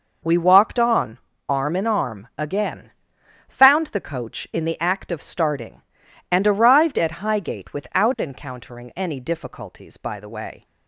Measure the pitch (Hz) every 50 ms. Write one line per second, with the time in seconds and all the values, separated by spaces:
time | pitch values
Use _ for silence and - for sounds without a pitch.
0 | _ _ _ _ _ 165 170 175 165 180 185 196 220 - - 240 233 240 233 165
1 | 123 113 117 _ _ _ _ _ _ - 139 139 135 151 165 185 208 226 214 185
2 | 143 123 113 101 110 - _ - 151 151 180 202 214 170 120 95 - - _ _
3 | _ _ _ _ _ _ _ _ _ _ - - 262 269 285 320 330 - - 196
4 | - - 147 127 120 113 - - - - - 160 160 160 160 - 165 175 190 -
5 | - - 175 143 - - - - 165 151 147 131 117 98 60 - _ _ _ _
6 | _ _ - - _ _ 175 185 202 214 202 196 226 240 262 294 330 311 - 190
7 | 170 160 160 - 190 214 214 214 165 139 117 104 95 - - 143 - - - 185
8 | 202 240 262 - 185 139 131 - - 139 127 123 - - 123 120 120 123 - -
9 | 190 175 151 131 127 151 165 - - - - - 110 92 - - 98 82 - -
10 | - 117 107 104 101 104 113 110 110 95 - - _ _ _ _ _